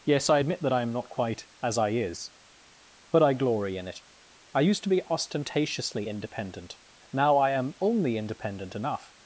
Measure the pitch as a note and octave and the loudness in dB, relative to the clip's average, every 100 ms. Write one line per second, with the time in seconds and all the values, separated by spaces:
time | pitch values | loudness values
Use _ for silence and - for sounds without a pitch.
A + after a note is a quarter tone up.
0 | - C#3+ - D3 C#3+ F3+ C#3 B2+ A#2+ A#2+ | 2 2 4 2 2 -2 0 0 0 -4
1 | - - A#2 A2+ - - B2 A2+ G#2+ A2+ | -6 -4 -2 -2 -10 -6 -2 0 0 0
2 | G2 E2 - - - - - - - - | -2 -6 -14 -18 -20 -20 -20 -20 -20 -20
3 | - E3 D3+ C3 C3 A2 G2+ F#2 F#2 - | 2 4 4 4 2 2 0 -4 -8 -12
4 | - - - - - C3+ E3+ G#3 G3 F#3 | -18 -20 -20 -20 -4 2 4 2 2 0
5 | - D#3+ - D3 C#3+ D3 D3+ - - A#2 | 0 -4 -4 -6 -2 -2 -2 -4 -6 -6
6 | G#2 G#2 G#2+ - F#2+ F#2+ F2+ - - - | -6 -6 -8 -8 -10 -10 -16 -20 -20 -20
7 | - C3 D3 C#3+ C3+ C3+ B2+ - G3 A#3 | -8 0 4 4 4 0 -2 -2 0 2
8 | D3 A2 G#2+ A2 G#2 G2 F#2+ G#2+ C3 B2+ | 2 0 -4 -6 -6 -6 -8 -6 -6 -6
9 | - - | -10 -20